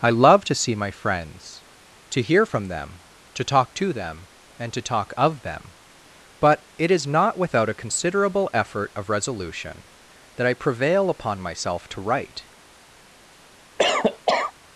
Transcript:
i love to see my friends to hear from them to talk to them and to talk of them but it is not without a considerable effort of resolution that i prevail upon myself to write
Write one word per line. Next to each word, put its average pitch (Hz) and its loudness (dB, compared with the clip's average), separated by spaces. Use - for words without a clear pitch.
i 120 6
love 139 8
to 151 -2
see 120 -2
my 101 -4
friends 85 -6
to 131 -2
hear 190 4
from 104 -4
them 82 -10
to 127 -6
talk 131 2
to 190 -2
them 87 -8
and 117 -10
to 123 -4
talk 113 -4
of 147 0
them - -12
but 151 4
it 170 2
is 170 2
not 160 2
without 123 0
a 107 -6
considerable 190 -2
effort 104 -2
of 101 -8
resolution 101 -6
that 123 0
i 123 4
prevail 156 0
upon 104 -4
myself 87 -6
to - -10
write 107 -4